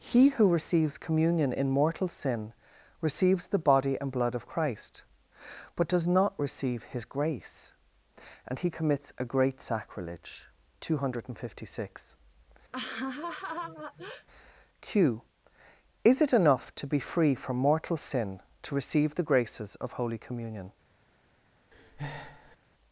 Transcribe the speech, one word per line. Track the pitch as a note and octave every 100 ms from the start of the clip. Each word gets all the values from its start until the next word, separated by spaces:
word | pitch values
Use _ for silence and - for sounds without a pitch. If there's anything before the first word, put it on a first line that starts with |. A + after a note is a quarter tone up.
He | - A#3+ C4+
who | C4+ G3+
receives | E3+ - E3 D#3 -
Communion | - D#3 D#3+ E3+ C#3
in | - C#3
mortal | C3+ D#3 - F3+
sin | - C#3 A#2 A2 - _ - _ _
receives | D#3 - F#3 F#3 -
the | G3
body | D3+ C3+ C3+ C3+
and | C#3
blood | B2+ A#2+
of | A#2 -
Christ, | - D#3 G#2+ - - - _ _ _ - - -
but | - F3
does | F3+ E3+
not | F3+ G3 -
receive | C#3+ - C3 A#2+ -
His | B2
grace, | - C3 D#3 B2+ - - - _ _ _ _ - - - -
and | -
he | F3
commits | - D#3+ C#3+ - -
a |
great | B2 C3 C3+ C3
sacrilege. | - A2+ - - E2+ F2 - - - _ _ _
Two | - D3+
hundred | C3+ B2 - A2+
fifty | A#2+ - A2 -
six. | G2+ - - - _ _ _ - _ B3+ B3+ A#3+ C4 C4 E4 D#4+ F4+ D#4+ E4 D#4+ D4+ - F#4+ - _ - - - _ _
Q. | - G#3 D#3 A2+ _ _ _ _ - _ _ _
Is | A#3 C4
it | D4+
enough | A#3 E3 C3 -
to | - C#3
be | C#3+
free | - - D#3 C3
from | - B2
mortal | C#3 D#3 - D#3+
sin | - B2+ G#2 F#2+ _ _
to | -
receive | C#3 - D#3 D3
the | - D#3+
graces | C3 A#2 - G#2 -
of | B2+
Holy | - A#2+ A2+
Communion? | - A#2+ A2+ A2 F#2 _ _ _ _ _ _ _ _ _ _ - - - C#3+ C#3+ - - - _ _ _ _